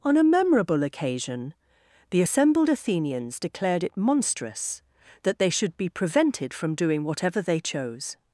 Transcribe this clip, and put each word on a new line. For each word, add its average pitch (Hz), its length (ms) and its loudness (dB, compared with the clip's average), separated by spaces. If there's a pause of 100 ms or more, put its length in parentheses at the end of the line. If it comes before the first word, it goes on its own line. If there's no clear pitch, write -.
On 285 140 4
a 320 60 6
memorable 311 600 4
occasion 127 680 -4 (560)
the 180 140 2
assembled 302 480 4
Athenians 143 680 -2
declared 175 460 -2
it - 140 -6
monstrous 214 840 -2 (440)
that 190 140 0
they 190 120 2
should 175 260 -2
be 185 140 -4
prevented 196 640 0
from 160 200 -4
doing 156 300 0
whatever 160 380 -2
they 165 180 0
chose. 131 560 -8 (180)